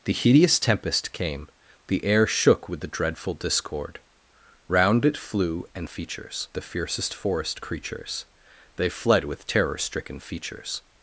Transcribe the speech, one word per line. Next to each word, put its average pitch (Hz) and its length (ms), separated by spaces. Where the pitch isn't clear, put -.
The 101 80
hideous 143 460
tempest - 540
came; 76 380
the - 160
air 107 200
Shook - 440
with 82 120
the 78 60
dreadful 80 480
discord; - 640
round 98 360
It 147 120
flew, 87 580
and 90 140
features - 680
the - 60
fiercest - 540
forest - 460
creatures; - 640
They 90 140
fled 104 340
with 71 240
terror 78 300
stricken - 420
features. - 600